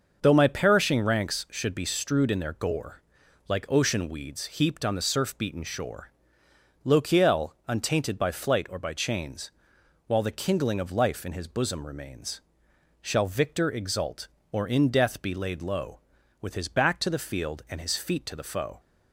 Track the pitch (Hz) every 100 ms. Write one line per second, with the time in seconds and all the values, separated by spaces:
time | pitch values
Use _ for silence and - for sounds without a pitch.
0 | _ _ 143 147 143 - 196 208 - 135
1 | 104 113 95 - - - 110 95 90 -
2 | - 143 135 98 78 85 90 - - -
3 | _ _ _ _ - 98 - 139 139 110
4 | 82 78 71 71 - - 156 - 110 98
5 | - 139 127 - 104 82 78 - 69 53
6 | - _ _ _ _ _ _ _ 127 151
7 | - 175 180 82 78 _ - 117 - 156
8 | 127 98 92 - - 117 - 90 82 78
9 | - 107 76 64 - _ _ _ _ _
10 | _ 113 107 - - 190 127 101 90 95
11 | 120 - 92 90 82 117 123 85 73 71
12 | 69 62 - - _ _ _ _ _ _
13 | - 117 98 101 147 - 165 123 95 -
14 | 73 - - _ _ 107 101 127 143 131
15 | 123 - 98 92 95 87 85 95 67 -
16 | _ _ _ _ 101 98 82 - 147 175
17 | 185 160 - 98 78 78 - 82 85 -
18 | - 175 - 78 73 95 62 - _ _
19 | _